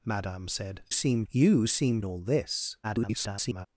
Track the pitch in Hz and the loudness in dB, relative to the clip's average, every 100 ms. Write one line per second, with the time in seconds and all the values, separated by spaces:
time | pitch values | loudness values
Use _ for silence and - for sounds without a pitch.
0 | 113 104 95 92 92 - 98 95 - - | -2 -4 -4 -8 -8 -8 -8 -10 -6 0
1 | 139 117 107 127 170 170 113 - 135 113 | 2 2 2 4 6 6 4 2 2 2
2 | 98 90 92 143 - - - - 110 110 | -2 -6 0 0 0 -6 -8 -8 -4 -2
3 | 110 117 - 101 - 95 92 | 0 -2 -4 -4 -4 -6 -10